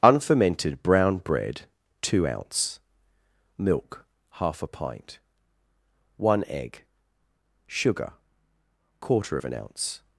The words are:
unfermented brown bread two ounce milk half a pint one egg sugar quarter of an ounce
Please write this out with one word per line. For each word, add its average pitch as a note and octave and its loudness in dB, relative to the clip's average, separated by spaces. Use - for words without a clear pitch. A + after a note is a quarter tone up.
unfermented A2 4
brown F#2+ 4
bread A#1+ -4
two F2 0
ounce - -6
milk - -2
half E2 -4
a D#2+ -8
pint - -12
one G#2 0
egg B1+ -10
sugar - -4
quarter G#2+ -2
of C2+ -6
an B1 -8
ounce - -10